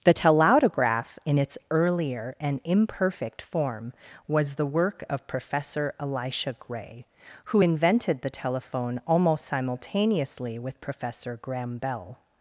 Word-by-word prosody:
The 175 -2 +8
telautograph 160 - +5
in 145 -2 +3
its 140 - -1
earlier 160 -8 0
and 145 -3 -2
imperfect 185 - 0
form 125 -7 -4 0.4
was 150 -2 +1
the 150 0 0
work 170 +7 0
of 140 -2 -5
Professor 145 +2 -3
Elisha 135 -2 -3
Gray, 115 0 -11 0.4
who 210 - +4
invented 170 - +4
the 135 - -3
telephone 125 -2 -4
almost 165 -2 +3
simultaneously 135 - -1
with 130 +3 -9
Professor 120 -3 -7
Graham 125 -2 -6
Bell. 130 -2 -6
140 Hz, 120 wpm, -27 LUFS, 125-165 Hz, 0.4 s, The